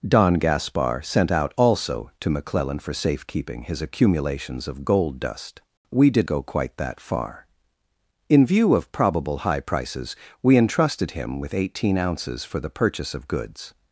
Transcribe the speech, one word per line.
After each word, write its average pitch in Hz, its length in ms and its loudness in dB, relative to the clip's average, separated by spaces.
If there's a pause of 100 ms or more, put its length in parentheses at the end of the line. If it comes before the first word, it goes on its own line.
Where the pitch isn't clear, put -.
Don 95 280 6
Gaspar 76 680 0
sent - 280 0
out 78 260 0
also 80 520 0 (120)
to - 80 -2
McClellan 73 500 -2
for - 140 -8
safekeeping 71 680 -6
his 80 180 -6
accumulations 71 840 0
of 69 160 -10
gold 78 360 0
dust; - 420 -10 (320)
we 139 140 6
did 110 200 2
go 73 160 -2
quite - 340 -6
that 64 220 -8
far. - 480 -8 (800)
In 139 160 8
view 190 300 4
of - 160 -2
probable 78 480 -2
high 78 200 -2
prices 65 560 -6 (280)
we 127 140 8
entrusted 117 540 2
him 65 280 -6
with 71 140 -8
eighteen 98 440 0
ounces 85 460 -4
for - 160 -6
the 73 100 -6
purchase - 440 -2
of 67 140 -10
goods. 55 460 -8 (180)